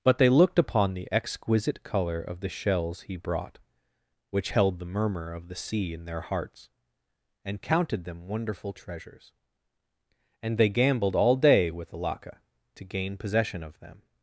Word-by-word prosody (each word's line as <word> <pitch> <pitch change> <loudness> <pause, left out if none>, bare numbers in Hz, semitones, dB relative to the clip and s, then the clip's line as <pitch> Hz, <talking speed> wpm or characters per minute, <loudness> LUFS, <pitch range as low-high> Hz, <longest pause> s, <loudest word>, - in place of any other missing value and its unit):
But 130 0 +6
they 130 -2 +7
looked 175 +8 +6
upon 105 - +3
the 90 -1 -8
exquisite 110 -1 0
colour 85 -4 -2
of 90 +1 -9
the 95 0 -4
shells 90 -3 -2
he 95 - -9
brought, 85 - -5 0.7
which 100 0 -2
held 95 -5 +2
the 90 - -9
murmur 90 -3 -3
of 85 +1 -11
the 90 - -10
sea 95 -2 -3
in 85 0 -11
their 85 -1 -6
hearts, - - -6 0.8
and 100 0 -6
counted 160 - 0
them 85 +1 -11
wonderful 105 -2 -5
treasures. 85 -3 -14 1.1
And 115 0 -3
they 110 -2 +6
gambled 120 -3 +2
all 125 +1 +6
day 130 - +6
with 85 0 -11
Alaka - - -6 0.4
to 95 - -14
gain 95 +1 -5
possession 105 -3 -1
of 80 -1 -14
them. - - -19
100 Hz, 165 wpm, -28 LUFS, 85-110 Hz, 1.1 s, they